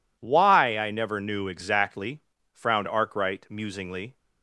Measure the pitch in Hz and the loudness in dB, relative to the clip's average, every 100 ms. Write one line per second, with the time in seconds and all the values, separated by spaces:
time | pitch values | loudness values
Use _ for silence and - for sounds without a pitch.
0 | _ _ 113 151 196 190 131 107 107 107 | _ _ 0 4 6 6 4 0 -4 -4
1 | 110 107 101 104 98 85 90 104 101 - | -4 -4 -4 -4 -4 -6 0 2 2 -2
2 | 101 151 _ _ _ _ 120 107 90 110 | -10 -10 _ _ _ _ 0 0 2 0
3 | 107 104 95 98 - 104 107 95 90 92 | 0 0 -2 -4 -10 -10 -8 -8 -8 -8
4 | 113 _ _ _ | -10 _ _ _